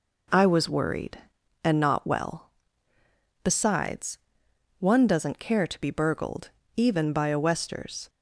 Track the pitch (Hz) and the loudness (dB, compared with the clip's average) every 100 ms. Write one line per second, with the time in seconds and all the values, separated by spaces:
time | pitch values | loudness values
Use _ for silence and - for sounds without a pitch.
0 | _ _ _ 185 196 170 - 143 82 - | _ _ _ 4 6 4 2 -2 -2 -4
1 | - - - _ _ _ 165 151 147 135 | -8 -14 -20 _ _ _ 0 2 2 0
2 | - - - 165 _ _ _ _ _ _ | -2 -4 -4 -10 _ _ _ _ _ _
3 | _ _ _ _ - - 220 180 - - | _ _ _ _ -2 0 0 0 -2 -6
4 | - - _ _ _ _ _ _ 185 254 | -10 -12 _ _ _ _ _ _ 2 4
5 | 240 165 147 - - 226 165 - 143 147 | 4 2 0 -8 -2 -2 -2 -4 -6 -2
6 | 156 156 - - - _ _ - 240 180 | -2 -2 -6 -8 -14 _ _ 0 0 2
7 | 156 151 151 147 160 165 - - - - | 0 0 0 0 0 -2 -4 -10 -10 -12
8 | - _ | -16 _